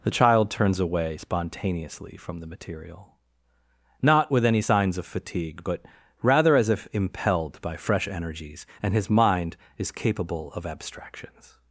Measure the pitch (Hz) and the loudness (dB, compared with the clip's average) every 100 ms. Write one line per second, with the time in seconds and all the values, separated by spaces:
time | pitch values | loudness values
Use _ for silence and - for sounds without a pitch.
0 | - - 120 113 107 - 101 92 87 87 | -2 4 6 6 2 2 2 2 0 0
1 | 80 78 - 87 85 - 98 87 78 - | -2 -6 -6 -4 -4 -6 -4 -4 -6 -12
2 | - - - 87 80 80 - 80 82 90 | -16 -14 -12 -12 -12 -14 -12 -12 -14 -16
3 | 98 _ _ _ _ _ _ _ _ _ | -20 _ _ _ _ _ _ _ _ _
4 | 135 156 151 131 117 113 - 104 98 90 | 4 4 4 2 4 2 4 2 2 -2
5 | - 92 - 90 82 80 - 85 - _ | -6 -8 -6 -6 -6 -8 -6 -6 -8 _
6 | _ _ 120 139 160 143 110 104 - 107 | _ _ 2 4 6 4 4 0 -2 -4
7 | 95 - - 87 78 - 85 78 - 101 | -4 -2 0 0 -2 -8 -10 -8 -2 -2
8 | - 92 85 80 76 76 - - 101 107 | -2 -6 -8 -8 -14 -16 -20 -6 -2 0
9 | - 107 113 90 85 - _ - - - | 2 4 4 2 -2 -8 _ -10 -10 -4
10 | 113 104 85 82 78 90 85 78 - - | -4 -2 -4 -6 -8 -10 -10 -12 -14 -16
11 | - - - _ - _ _ | -18 -18 -20 _ -20 _ _